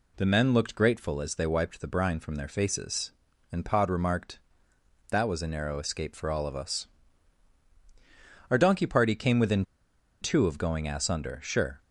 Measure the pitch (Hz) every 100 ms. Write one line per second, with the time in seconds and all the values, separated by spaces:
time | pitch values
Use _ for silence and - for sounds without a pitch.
0 | _ - 95 101 131 117 113 - 110 113
1 | - 71 73 - 80 80 82 - 73 90
2 | 92 82 - 76 71 - 101 - - -
3 | - _ _ _ _ 87 - 104 98 87
4 | 90 90 - - _ _ _ _ _ _
5 | - 101 113 82 80 78 76 71 71 -
6 | 78 - 80 78 73 67 - - - _
7 | _ _ _ _ _ _ _ _ - -
8 | _ - - - - 127 180 190 175 127
9 | 113 107 131 120 110 101 95 _ _ _
10 | _ _ - 165 95 76 85 80 76 73
11 | - 85 67 69 - 123 71 65 _